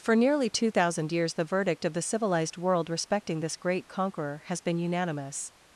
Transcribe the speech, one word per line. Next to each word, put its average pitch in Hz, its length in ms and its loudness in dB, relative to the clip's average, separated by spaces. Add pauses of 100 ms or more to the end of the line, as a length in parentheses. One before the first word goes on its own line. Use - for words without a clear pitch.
For 226 140 4
nearly 254 340 4
two 226 220 0
thousand 170 400 2
years 165 240 0
the 175 100 0
verdict 190 400 0
of 160 80 0
the 165 80 -2
civilized 180 560 0
world 175 320 0
respecting 165 520 -2
this 160 140 -4
great 180 320 -4
conqueror 156 580 -6
has 175 140 -4
been 170 200 -2
unanimous. 170 760 -4 (220)